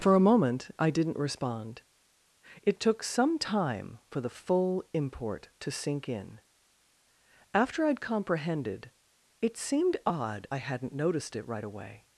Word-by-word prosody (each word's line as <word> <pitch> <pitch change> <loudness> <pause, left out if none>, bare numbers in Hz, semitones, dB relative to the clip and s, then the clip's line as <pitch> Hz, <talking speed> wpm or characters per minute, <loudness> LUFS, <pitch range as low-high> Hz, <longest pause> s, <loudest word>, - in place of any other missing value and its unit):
For 195 -1 +8
a 190 +1 +9
moment 160 - +5
I 160 - +5
didn't 160 -1 +1
respond. 120 -6 -4 0.8
It 200 -1 +3
took 225 -1 +3
some 280 +7 +3
time 140 - -1
for 145 - -4
the 125 -3 -4
full 185 +5 +1
import 130 - -4
to - - -6
sink 145 -2 -3
in. 110 -2 -7 1.1
After 260 +6 +3
I'd 290 -5 +2
comprehended, 170 -8 -2 0.5
it 230 0 +1
seemed 355 +7 +2
odd 110 - -2
I 140 - -3
hadn't 130 0 -5
noticed 150 -2 -1
it 110 - -6
right 110 -2 -5
away. 100 -1 -12
150 Hz, 145 wpm, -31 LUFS, 120-200 Hz, 1.1 s, a